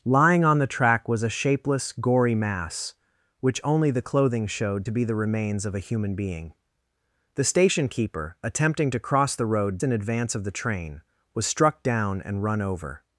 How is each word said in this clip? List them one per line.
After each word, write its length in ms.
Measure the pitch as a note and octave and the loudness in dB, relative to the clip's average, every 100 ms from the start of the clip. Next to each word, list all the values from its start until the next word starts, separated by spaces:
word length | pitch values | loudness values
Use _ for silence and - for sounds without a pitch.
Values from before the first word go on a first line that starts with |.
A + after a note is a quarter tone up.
Lying 380 | A#2 C3+ D#3+ F3 | 2 4 6 6
on 140 | D#3+ D3 | 6 4
the 80 | |
track 420 | C3+ - B2 A#2 - | 2 2 4 4 0
was 140 | A#2 | 0
a 80 | A2+ | 0
shapeless, 600 | - C#3+ C#3 C#3 C3+ - | 0 0 2 2 -2 -2
gory 420 | - B2 B2+ A#2+ | -4 2 4 4
mass, 640 | A2 G#2+ F#2+ D#2+ - - _ _ _ _ _ | 2 0 -4 -6 -8 -10 _ _ _ _ _
which 220 | C3 - | -2 0
only 280 | C#3+ D#3 D#3 | 0 2 4
the 100 | B2 | 2
clothing 460 | - C#3 C3+ A#2 G#2 | 0 2 2 2 -2
showed 400 | - G#2 G2+ | -2 -2 -2
to 80 | G2 | -2
be 100 | A2 | -2
the 140 | A2+ A2 | 0 0
remains 480 | G#2+ A2 G#2 G#2 | 0 0 0 -2
of 100 | G#2 | -2
a 60 | G2 | -6
human 340 | - A#2 G#2 | -4 -2 -2
being. 380 | G2 G2 E2 D#2+ _ _ _ _ _ _ _ _ | -4 -4 -6 -12 _ _ _ _ _ _ _ _
The 80 | - | -4
station 460 | C3 C3 F#3 - C3+ | 0 4 2 2 -2
keeper, 480 | - G#2+ D#2+ D#2 - | -2 -4 -4 -10 -8
attempting 500 | A2+ - D#3 D3+ C#3+ | -8 0 0 2 -2
to 100 | A#2+ | -2
cross 340 | - C#3 C#3 | 0 0 0
the 120 | - A2+ | -2 -2
road 340 | G#2+ G2+ F#2 | 0 0 -2
in 80 | C3+ | -2
advance 460 | A#2 G#2 A#2 A#2+ A2+ | 0 -2 -4 -4 -4
of 80 | |
the 80 | G2 | -6
train, 480 | - A#2+ G2 D#2+ D2 _ _ _ | -6 -4 -4 -6 -14 _ _ _
was 100 | A#2 | -6
struck 380 | G#2 - D#3 - | -4 2 2 2
down 400 | B2+ A#2 G2+ F#2+ | -2 0 0 -4
and 220 | - G2 | -4 -4
run 180 | G#2+ G#2+ | -2 -2
over. 420 | G2 F2+ D#2 C2 _ | -2 -4 -8 -12 _